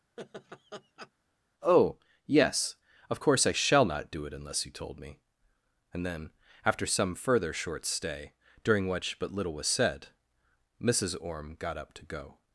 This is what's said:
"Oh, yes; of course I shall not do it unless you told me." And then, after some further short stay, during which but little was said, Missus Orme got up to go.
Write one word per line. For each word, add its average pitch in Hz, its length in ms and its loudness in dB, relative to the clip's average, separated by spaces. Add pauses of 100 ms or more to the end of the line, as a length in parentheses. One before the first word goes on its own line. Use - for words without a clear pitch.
(1600)
"Oh, 156 360 6 (300)
yes; - 480 4 (340)
of - 120 -4
course 135 260 4
I 92 80 4
shall 143 320 6
not 73 260 -4
do 73 140 -6
it 73 80 -10
unless 73 320 -6
you 71 60 -16
told 73 280 -12
me." 69 200 -14 (760)
And 87 120 -2
then, 80 260 -8 (340)
after 107 200 2
some 92 300 0
further 95 380 0
short 76 320 -6
stay, 73 480 -6 (300)
during 101 240 4
which 90 320 -4
but - 120 -4
little 92 220 -2
was 71 140 -6
said, 85 400 0 (720)
Missus - 360 0
Orme 78 400 -10
got 82 220 -6
up - 160 -12
to - 120 -20
go. 71 340 -12 (140)